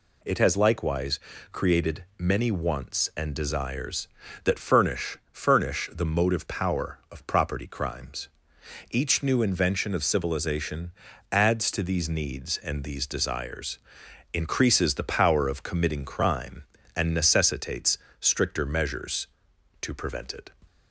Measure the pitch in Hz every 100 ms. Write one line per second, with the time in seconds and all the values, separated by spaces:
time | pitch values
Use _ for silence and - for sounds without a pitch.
0 | _ _ - 95 107 87 107 117 78 69
1 | 69 - - - - - 92 85 80 73
2 | - - 87 101 120 92 82 71 60 -
3 | - - 78 71 73 71 67 65 64 -
4 | - _ - - - - - 123 90 62
5 | - - _ - - 131 69 69 - -
6 | 82 80 90 87 - - 95 73 71 -
7 | _ - - 90 78 65 64 - 67 58
8 | 65 - - _ _ _ - - - 117
9 | 143 - 139 127 107 90 92 98 107 90
10 | - 98 87 78 76 76 - 78 87 -
11 | - - _ 98 107 113 - - 90 92
12 | 78 80 71 67 65 - 80 73 71 69
13 | - 67 65 62 62 - - - - -
14 | - - _ 82 82 - 127 - 80 -
15 | - - 92 78 67 69 - 87 85 73
16 | 69 - 104 67 64 65 - _ - -
17 | 82 80 78 104 90 67 - 62 - -
18 | - _ - - 92 - 69 80 76 71
19 | - - - _ _ _ _ _ - 69
20 | - 64 - - - _ - _ _